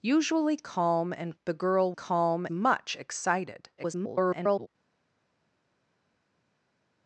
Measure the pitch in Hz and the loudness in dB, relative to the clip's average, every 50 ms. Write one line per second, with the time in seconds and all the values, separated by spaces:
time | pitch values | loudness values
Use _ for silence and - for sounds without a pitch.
0 | - 220 277 320 302 - 320 320 302 302 311 294 - - - 185 170 170 170 165 | 2 4 2 4 4 4 2 2 2 2 -2 -2 -6 -8 -2 0 2 2 2 2
1 | 170 180 165 - 170 170 160 _ _ - 165 156 180 185 190 190 190 185 175 - | 0 -2 -4 -6 -8 -8 -10 _ _ -6 -4 0 0 2 4 4 4 2 0 -6
2 | - - 185 170 170 170 165 170 180 180 170 180 214 262 240 - - - - 147 | -4 0 2 2 4 2 2 0 -2 -4 -2 0 2 2 2 0 -2 -8 -10 -10
3 | 139 - - - - 190 175 185 185 107 - - - - _ - - 170 165 175 | -10 -12 -10 -4 0 0 0 0 -2 -8 -12 -18 -20 -20 _ -6 -6 -4 -4 -4
4 | 190 - - 180 185 185 - - 180 202 202 196 - - _ _ _ _ _ _ | -6 -2 -2 0 0 0 0 0 0 0 0 0 -2 -10 _ _ _ _ _ _
5 | _ _ _ _ _ _ _ _ _ _ _ _ _ _ _ _ _ _ _ _ | _ _ _ _ _ _ _ _ _ _ _ _ _ _ _ _ _ _ _ _
6 | _ _ _ _ _ _ _ _ _ _ _ _ _ _ _ _ _ _ _ _ | _ _ _ _ _ _ _ _ _ _ _ _ _ _ _ _ _ _ _ _
7 | _ | _